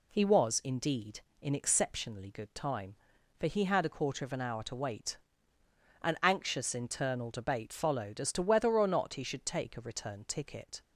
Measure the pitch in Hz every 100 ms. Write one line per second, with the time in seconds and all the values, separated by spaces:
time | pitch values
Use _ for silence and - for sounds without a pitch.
0 | _ - 202 202 113 - 139 127 151 131
1 | 107 - _ _ 147 143 - - 208 -
2 | - 107 98 104 107 - 147 120 95 104
3 | _ _ _ _ 165 202 190 196 160 -
4 | 147 - 135 131 123 113 110 127 139 107
5 | - - _ _ _ _ _ _ _ _
6 | - 160 180 190 - 135 - 123 120 -
7 | 135 123 117 120 113 127 113 - 160 135
8 | 104 107 131 - 180 220 233 226 202 165
9 | - - 127 139 - 175 - - 120 -
10 | 110 101 107 - - 110 - - _